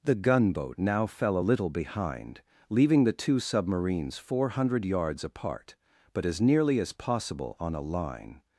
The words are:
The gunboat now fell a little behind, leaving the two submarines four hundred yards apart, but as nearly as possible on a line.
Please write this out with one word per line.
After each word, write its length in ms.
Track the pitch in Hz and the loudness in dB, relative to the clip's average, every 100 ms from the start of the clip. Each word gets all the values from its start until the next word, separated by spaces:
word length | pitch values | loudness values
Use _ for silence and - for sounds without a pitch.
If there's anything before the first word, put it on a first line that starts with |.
The 120 | - | 0
gunboat 640 | 113 110 127 104 87 65 64 | 2 4 6 4 2 -4 0
now 260 | 98 104 | 0 2
fell 320 | 110 - 107 92 | 0 0 0 2
a 20 | |
little 300 | 90 120 90 | 2 2 0
behind, 720 | 80 76 107 87 62 57 - _ _ _ | -4 -6 -4 -4 -6 -12 -16 _ _ _
leaving 340 | 110 147 151 | 2 4 6
the 80 | 117 | 4
two 260 | - - 131 | 2 0 0
submarines 800 | - 110 90 90 92 90 69 - | 0 -2 0 0 0 0 -2 -8
four 320 | - 127 131 | -6 -2 -2
hundred 360 | 117 131 123 95 | 0 0 0 0
yards 400 | 92 80 71 78 | 0 -2 -4 -10
apart, 500 | - 95 58 - - _ _ _ | -8 -8 -8 -14 -20 _ _ _
but 100 | - | -4
as 160 | 90 82 | -2 2
nearly 400 | 120 156 147 131 | 4 4 2 0
as 140 | 90 | -2
possible 640 | - - 120 - 73 62 - | -6 -4 -4 -4 -8 -10 -6
on 140 | 82 | -6
a 80 | 80 | -4
line. 580 | 73 87 78 60 53 71 _ | -4 -4 -4 -8 -14 -20 _